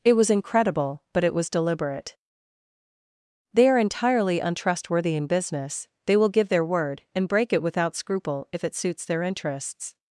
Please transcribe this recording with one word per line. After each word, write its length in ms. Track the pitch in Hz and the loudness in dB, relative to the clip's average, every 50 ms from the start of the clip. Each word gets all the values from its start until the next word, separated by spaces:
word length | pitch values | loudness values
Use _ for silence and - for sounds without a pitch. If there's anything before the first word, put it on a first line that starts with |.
| _ | _
It 100 | 233 240 | 6 6
was 180 | 226 220 208 | 6 4 4
incredible, 720 | 214 202 - - - 226 226 190 151 156 143 139 139 147 _ _ | 2 0 0 0 0 2 2 2 0 0 -2 -2 -6 -10 _ _
but 120 | _ 180 170 | _ 0 0
it 100 | 170 - | 2 0
was 140 | 165 165 - | 0 -4 -2
deliberate. 640 | - 170 165 170 170 156 156 143 139 143 - - - _ _ _ _ _ _ _ _ _ _ _ _ _ _ _ _ _ _ _ _ _ _ _ _ _ _ _ - | -2 0 0 0 0 -2 -2 -4 -4 -6 -10 -14 -20 _ _ _ _ _ _ _ _ _ _ _ _ _ _ _ _ _ _ _ _ _ _ _ _ _ _ _ 4
They 160 | 220 247 269 | 6 6 6
are 80 | 262 | 6
entirely 600 | 247 220 202 - - 233 247 254 240 202 185 175 170 | 4 2 0 -2 -2 0 2 2 2 2 0 0 0
untrustworthy 760 | - 175 175 - - 190 175 - - - 170 170 170 170 160 | -2 -4 -4 -2 -2 -4 -4 -4 -4 -2 -2 0 0 0 -2
in 120 | 151 147 | -2 -2
business: 600 | 143 175 180 175 - 165 143 135 147 - - - _ _ _ _ | 0 -2 -2 -2 -4 -6 -6 -6 -8 -10 -12 -12 _ _ _ _
they 100 | - 196 | 2 4
will 120 | 208 214 208 | 4 4 4
give 200 | 190 220 214 196 | 4 2 2 2
their 160 | 196 170 165 | 0 0 0
word 380 | 165 180 175 156 143 139 - _ _ _ | 0 -2 -2 -2 -2 -6 -10 _ _ _
and 160 | 190 190 175 | -4 -2 2
break 240 | 196 214 240 - 196 | 2 0 2 2 0
it 80 | 165 | 0
without 340 | 151 170 - 175 170 165 - | 0 -2 -2 -2 -2 -2 -4
scruple 520 | - - - 196 190 _ 160 143 139 - _ | -8 -6 -4 -4 -4 _ -4 -6 -6 -6 _
if 120 | - 170 - | -8 -6 -6
it 100 | 160 - | -6 -6
suits 320 | - - 180 170 - - | -4 -4 -4 -4 -6 -6
their 160 | - 170 165 | -4 -2 -2
interests. 720 | 175 185 190 - - 156 139 139 - - - _ - - _ _ _ _ | -2 -4 -4 -4 -4 -6 -6 -6 -8 -12 -12 _ -14 -16 _ _ _ _